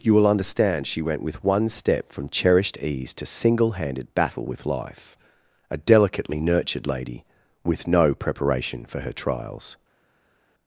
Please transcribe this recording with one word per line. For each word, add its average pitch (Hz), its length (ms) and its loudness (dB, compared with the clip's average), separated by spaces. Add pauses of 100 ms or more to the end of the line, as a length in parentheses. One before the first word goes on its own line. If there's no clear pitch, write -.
You 110 120 6
will 104 100 6
understand 95 600 2
she - 160 -6
went 76 180 -2
with 78 220 -8
one 104 260 2
step - 420 -2
from 71 160 -10
cherished 92 520 2
ease 67 340 -6
to - 120 -8
single 117 460 2
handed 69 440 -6
battle 73 300 -2
with 58 220 -10
life, - 520 -8 (520)
a 71 80 -6
delicately 98 640 4
nurtured 80 480 0
lady, 64 380 -6 (400)
with 85 200 -2
no 85 300 4
preparation 65 720 -4
for 69 160 -10
her 65 120 -8
trials." 57 680 -8 (880)